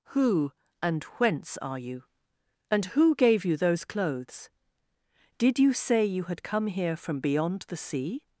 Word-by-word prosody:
Who, 210 Hz, -, +2 dB, 0.3 s
and 165 Hz, -2 st, -1 dB, 0.2 s
whence 230 Hz, -, +1 dB
are 135 Hz, -1 st, -7 dB
you, 125 Hz, 0 st, -10 dB, 0.7 s
and 210 Hz, -2 st, +2 dB
who 310 Hz, -, +4 dB
gave 225 Hz, -7 st, +5 dB
you 165 Hz, -3 st, +1 dB
those 170 Hz, -1 st, +1 dB
clothes? 150 Hz, -12 st, -5 dB, 0.9 s
Did 245 Hz, +1 st, +3 dB
you 270 Hz, 0 st, +6 dB
say 235 Hz, -3 st, +2 dB
you 185 Hz, -2 st, -2 dB
had 175 Hz, -1 st, -7 dB
come 215 Hz, +1 st, -2 dB
here 180 Hz, -5 st, -2 dB
from 160 Hz, -3 st, -6 dB
beyond 155 Hz, +7 st, -1 dB
the 175 Hz, -, -8 dB
sea?" 160 Hz, -, -6 dB
180 Hz, 155 wpm, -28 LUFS, 155-225 Hz, 0.9 s, you